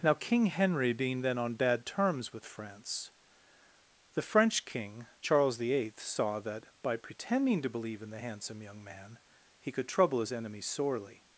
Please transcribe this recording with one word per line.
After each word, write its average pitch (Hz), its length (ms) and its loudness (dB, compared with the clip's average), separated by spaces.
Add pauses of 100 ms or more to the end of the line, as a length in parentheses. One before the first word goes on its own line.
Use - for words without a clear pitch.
Now, 156 120 6
King 233 320 2
Henry 160 460 2
being 127 280 0
then 127 160 0
on 120 160 0
bad 120 320 2
terms 170 480 0
with 113 120 -12
France, - 640 -10 (1040)
the 156 80 0
French - 420 4
King, 110 400 -8 (160)
Charles 139 380 4
the 120 140 0
Eighth, 113 280 -2
saw 107 380 -2
that, 107 260 -8 (160)
by 117 160 -2
pretending 247 640 0
to 131 80 -2
believe 113 320 -4
in 107 80 -10
the 110 100 -10
handsome 110 440 -10
young 104 200 -16
man, 101 360 -16 (400)
he - 120 -6
could 127 180 -4
trouble 151 320 4
his 110 120 -2
enemy 107 280 -8
sorely. 113 640 -4 (140)